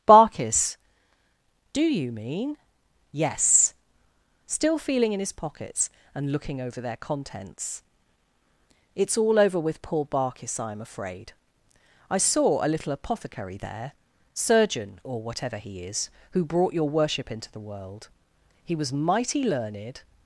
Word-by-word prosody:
'Barkis, 215 - +8 1.0
do 280 - 0
you 195 - +1
mean?' 155 - -6 0.5
'Yes!' - - +6 0.7
still 315 +1 +1
feeling 245 -7 +1
in 200 - -3
his 195 0 -3
pockets, 155 -3 -3 0.2
and 140 0 -4
looking 145 -1 -5
over 125 -1 -8
their 120 -2 -7
contents: 135 - -8 1.1
'it's 195 0 +1
all 220 -1 +3
over 200 -3 +5
with 160 -1 -4
poor 155 -3 -2
Barkis, 130 -3 -3
I 110 - -6
am 105 +1 -11
afraid. 95 -5 -11 0.8
I 190 - +1
saw 290 - +4
a 150 - +2
little 160 -1 -3
apothecary 145 +12 -7
there - - -10 0.4
surgeon, 130 - +2
or 125 -4 -7
whatever 115 0 -7
he 95 -4 -13
is 100 +6 -3 0.2
who 185 -2 0
brought 175 +4 +1
your 155 -3 0
worship 150 -3 0
into 110 -1 -10
the - - -14
world. 100 - -14 0.5
He 175 - -5
was 150 -5 -3
mighty 215 - 0
learned 115 - -4
145 Hz, 135 wpm, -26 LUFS, -, 1.1 s, Barkis